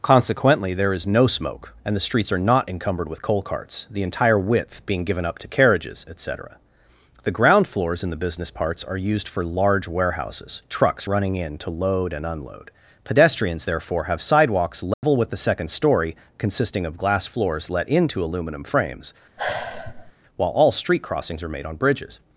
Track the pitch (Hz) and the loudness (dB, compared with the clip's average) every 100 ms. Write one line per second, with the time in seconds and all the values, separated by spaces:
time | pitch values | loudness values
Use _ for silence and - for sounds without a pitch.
0 | - 131 - 107 131 151 95 92 98 95 | 6 6 6 2 2 2 0 0 0 0
1 | 98 107 127 - 76 - - - 101 104 | 2 4 4 2 -2 -8 -18 -10 -4 -2
2 | - 120 104 92 95 127 - 90 - 87 | 0 0 0 0 2 2 0 -6 -4 -4
3 | 80 78 - 104 - 71 - - - 104 | -6 -6 -2 -2 -2 -8 -6 -8 -6 -4
4 | 92 - 120 107 95 113 - - - 92 | -4 2 4 4 4 0 0 -12 -4 -4
5 | 85 85 85 - - - 131 92 58 - | -2 -2 -4 -6 -4 4 6 6 -2 -12
6 | - - - - - - _ _ _ _ | -12 -6 -6 -6 -12 -20 _ _ _ _
7 | _ _ - 92 127 202 190 104 85 87 | _ _ -4 2 6 6 4 -2 -2 -2
8 | 92 80 90 85 85 - 82 85 - 95 | -4 -4 -4 -4 -6 -4 -4 -4 -6 -4
9 | 95 107 - - 85 87 101 98 90 87 | -2 -2 -2 -4 -4 2 2 2 0 0
10 | 90 82 58 - - - _ - 113 - | 0 -2 -6 -8 -8 -12 _ 2 2 2
11 | 98 101 98 95 82 76 - 82 95 95 | -2 0 0 -2 -4 -6 -8 -2 0 0
12 | 90 76 82 80 64 50 - _ _ _ | -2 -4 -6 -6 -10 -16 -20 _ _ _
13 | - 113 160 - 98 82 - 80 - 85 | 0 6 6 6 -2 -2 -2 -4 -2 -4
14 | 82 85 - 151 151 95 85 - 90 98 | -2 -2 4 4 4 2 0 -2 -4 -2
15 | 147 135 113 101 - 101 82 - 151 107 | 2 2 2 0 0 -2 -2 0 4 2
16 | 82 80 _ - 104 - 117 101 85 82 | 0 -6 _ -4 -2 0 0 -2 -4 -2
17 | 95 101 - 123 95 78 - 87 - 156 | 0 2 0 -2 -2 -2 -2 -4 0 2
18 | 165 101 82 87 82 73 - 139 82 64 | 2 0 -2 -4 -6 -8 -2 -2 -2 -6
19 | - - _ - - - - - - - | -12 -14 _ -8 -6 -6 -8 -10 -12 -14
20 | - _ _ - 90 - 147 - - 175 | -18 _ _ -4 -2 4 4 4 0 -2
21 | - 76 - 78 82 71 78 90 131 139 | 0 -6 -4 -6 -6 -8 -8 0 0 0
22 | - - _ | -4 -16 _